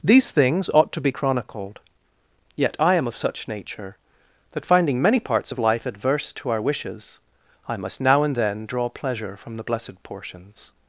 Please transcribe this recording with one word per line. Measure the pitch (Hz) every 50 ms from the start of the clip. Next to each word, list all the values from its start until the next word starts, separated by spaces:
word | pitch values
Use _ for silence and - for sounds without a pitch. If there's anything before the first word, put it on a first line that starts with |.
| -
These | 151 233 262 247 -
things | - 156 131 127 151 190 185 - -
ought | 156 156 - -
to | 156
be | 131 143
chronicled. | - - - 135 131 127 113 - - 110 98 98 104 - _ _ _ _ _ _ _ _ _ _ _ _ _ _ _
Yet | - 139 120 - -
I | 151 175 190
am | 170 139
of | 120 -
such | - - 131 - - -
nature, | - 113 104 92 - - - 101 95 95 _ _ _ _ _ _ _ _ _ _ _ -
that | 151 -
finding | - 180 180 175 151 127 123
many | 143 196 254 240
parts | - - 120 104 - -
of | 123
life | 131 113 113 113 117 -
adverse | 123 104 104 113 131 143 143 - -
to | - - - 123
our | 113 110
wishes, | 107 135 143 - - 101 95 101 - - - _ _ _ _ _ _ _ _ _ _
I | - 117
must | 101 95 98 - -
now | 131 131 135 143
and | 147 147 139
then | 120 113 104 101 107 110
draw | 104 127 123 120 120
pleasure | _ - - 135 123 107 110 95 98
from | - - 120 113
the | 113
blessed | 110 - 117 113 - - 95 87
portions. | _ - 101 101 - - - 90 90 101 104 - - - _ _ _